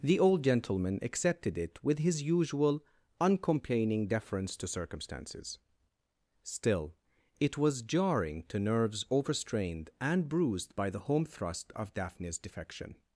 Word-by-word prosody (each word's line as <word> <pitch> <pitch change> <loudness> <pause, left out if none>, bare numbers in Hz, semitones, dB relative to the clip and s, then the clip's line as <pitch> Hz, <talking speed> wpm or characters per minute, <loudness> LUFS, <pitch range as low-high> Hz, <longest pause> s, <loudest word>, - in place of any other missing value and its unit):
The 175 +7 +5
old 190 -3 +6
gentleman 100 -8 +2
accepted 170 - 0
it 85 - -6
with 150 +1 +2
his 160 -2 +2
usual 150 -2 +2 0.4
uncomplaining 130 - +2
deference 95 -3 -2
to - - -6
circumstances; - - -7 0.8
still, 75 +2 -1 0.4
it 145 -1 +2
was 145 -4 +2
jarring 115 - +1
to 105 - -3
nerves 110 0 +1
overstrained 110 - -1
and 165 +5 +2
bruised 145 - 0
by 100 -1 0
the 100 0 -8
home 150 +3 +2
thrust 85 - -7
of 110 -1 -7
Daphne's 90 -3 -5
defection. - - -11
120 Hz, 130 wpm, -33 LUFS, 95-155 Hz, 0.8 s, old